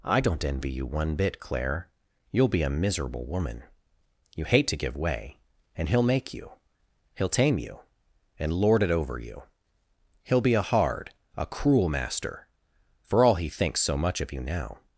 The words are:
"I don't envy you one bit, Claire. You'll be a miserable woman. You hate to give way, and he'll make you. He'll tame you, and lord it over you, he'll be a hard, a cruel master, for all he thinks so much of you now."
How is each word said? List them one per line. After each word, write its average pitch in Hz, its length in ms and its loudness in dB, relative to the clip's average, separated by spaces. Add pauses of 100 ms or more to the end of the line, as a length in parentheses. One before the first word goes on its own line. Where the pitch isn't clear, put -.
"I 98 160 2
don't 87 260 0
envy 67 260 -2
you 65 140 -4
one 78 300 -2
bit, 95 240 -2
Claire. 67 500 -4 (420)
You'll 127 160 4
be 92 160 0
a 71 60 0
miserable 69 560 -2
woman. 71 380 -4 (720)
You 78 100 -4
hate 139 240 4
to - 80 -4
give 65 180 -4
way, 69 420 -4 (380)
and 78 140 -4
he'll 120 140 4
make 123 300 0
you. - 180 -14 (640)
He'll 95 140 0
tame 127 300 2
you, - 220 -10 (580)
and 78 140 -2
lord 104 300 4
it 87 80 2
over 69 280 -2
you, 57 240 -14 (800)
he'll 127 180 2
be 120 120 2
a 110 80 4
hard, 92 520 0 (260)
a - 100 -4
cruel 127 420 4
master, - 580 -4 (560)
for 117 220 4
all 117 100 8
he 82 140 -2
thinks - 320 -2
so 71 160 0
much 82 240 0
of 71 100 -4
you 67 100 -6
now." 71 380 -6 (180)